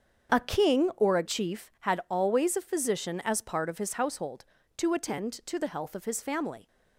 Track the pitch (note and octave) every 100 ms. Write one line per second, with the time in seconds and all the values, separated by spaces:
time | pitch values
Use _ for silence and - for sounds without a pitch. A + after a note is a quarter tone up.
0 | _ _ _ B3 B3 - G4 C4 F4 -
1 | G3+ F#3 E3 - F3+ G#3 - _ G3+ F3+
2 | - F3+ F#3+ A#3+ E4+ F#4 - F4 B3+ F#3+
3 | - F3 A3 G#3+ - E3 D#3+ E3 G3+ -
4 | C4+ - D3+ A#2+ - _ _ - E4+ E4+
5 | - D#3+ G#3+ - - E4+ D4 D3+ D#3 F#3+
6 | A3 A3+ - D4+ B3 A#2+ - _ _